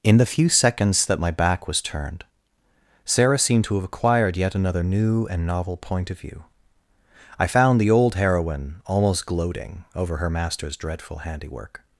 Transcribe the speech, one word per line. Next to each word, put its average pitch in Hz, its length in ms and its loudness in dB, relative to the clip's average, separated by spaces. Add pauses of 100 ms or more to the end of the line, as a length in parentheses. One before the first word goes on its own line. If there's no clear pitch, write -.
In 110 140 8
the 120 80 8
few 160 240 0
seconds 104 560 2
that 87 140 0
my 85 100 0
back 87 380 0
was 78 120 -4
turned, 73 440 -8 (800)
Sarah 131 320 2
seemed 117 280 2
to - 100 -2
have 98 100 -2
acquired 113 500 0
yet 92 200 -2
another 92 280 0
new 110 440 0
and 85 200 -2
novel 87 300 -4
point 92 340 -6
of 87 80 -8
view. - 260 -14 (920)
I 98 80 2
found 127 320 4
the 107 120 4
old 117 240 4
heroine 82 600 0 (100)
almost 98 400 0
gloating 85 580 -6 (100)
over 87 220 -4
her 82 140 -2
master's 82 460 -6
dreadful 80 420 -10
handiwork. 78 640 -12 (160)